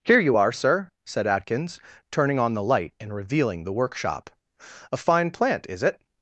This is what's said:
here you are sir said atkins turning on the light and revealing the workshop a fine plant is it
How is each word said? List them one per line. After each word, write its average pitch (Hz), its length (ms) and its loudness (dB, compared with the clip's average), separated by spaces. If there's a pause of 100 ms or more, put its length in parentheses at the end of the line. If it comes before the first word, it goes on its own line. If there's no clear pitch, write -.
here 240 160 6
you 139 180 4
are 104 160 4
sir 175 380 0 (160)
said 104 200 -4
atkins 113 540 -2 (320)
turning 139 260 2
on 117 160 2
the 104 80 -4
light 101 380 0
and 107 140 -10
revealing 101 500 -2
the 95 80 -6
workshop 98 580 -4 (640)
a - 40 -2
fine 170 360 2
plant 233 360 -2
is 92 140 -8
it - 180 0 (220)